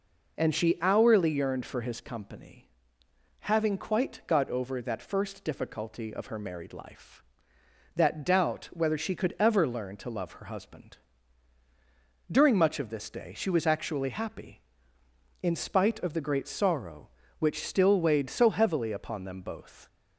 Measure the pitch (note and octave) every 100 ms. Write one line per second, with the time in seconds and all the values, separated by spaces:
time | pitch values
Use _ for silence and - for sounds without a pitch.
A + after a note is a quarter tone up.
0 | _ _ _ - D#3+ D#3 E3+ - F3+ G#3
1 | A#3 G#3+ E3 C#3+ C3+ C3 A#2+ B2+ A#2+ A2+
2 | - A#2 G2+ G#2 G#2+ - _ _ _ _
3 | _ _ _ _ - A3 G#3+ G3 - G#3+
4 | C4 - - D#3 C3+ B2+ B2+ C3 A#2+ A2
5 | - G3 G3 - - C3+ C3 - A2 -
6 | A2 - - A2 G2+ F2+ F2+ - - -
7 | - - _ _ _ _ _ _ _ -
8 | D#3+ D#3 D3 F#3 D3 G#2 - E3 D#3+ D#3
9 | - F3+ F#3+ - G#3+ G#3 C#3+ A#2 G2 G#2
10 | B2+ A2 F2+ - F#2+ G#2+ - - G#2 -
11 | _ _ _ _ _ _ _ _ _ _
12 | _ _ _ F#3+ D4 G3+ D#3+ - A2+ A2
13 | - - F2+ - G3 E3+ D#3+ D#3 - D3
14 | C3+ A#2+ A3 - - - _ _ _ _
15 | _ _ _ _ F3+ E3+ - F#3+ G3+ A3+
16 | F3 D#3 C#3+ C#3 - - G3+ D3+ F#2 D2+
17 | - _ _ _ D#3 D3+ - - F#3+ G3+
18 | D#3+ D3+ C3+ - A#3 E3 A3 D#3 A2+ G2+
19 | - G#2 F#2 F#2 F2+ E2 - - - _
20 | _